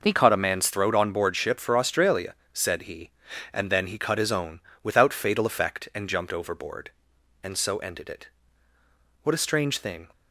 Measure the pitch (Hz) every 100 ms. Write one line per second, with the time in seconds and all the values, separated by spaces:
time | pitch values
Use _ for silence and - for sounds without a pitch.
0 | 208 202 120 101 95 95 - 98 101 110
1 | 104 101 98 90 110 123 - 120 127 -
2 | 190 110 87 - _ - - 85 - 82
3 | 82 _ - - - - 101 95 95 107
4 | - 107 107 104 82 87 - - 110 120
5 | 123 - 101 - 110 - 85 - - 104
6 | 98 90 87 87 87 85 73 - - _
7 | _ _ _ _ 95 95 - 98 92 85
8 | 82 - - _ _ _ _ _ _ _
9 | _ _ - 160 - 156 143 - - 85
10 | 85 _ _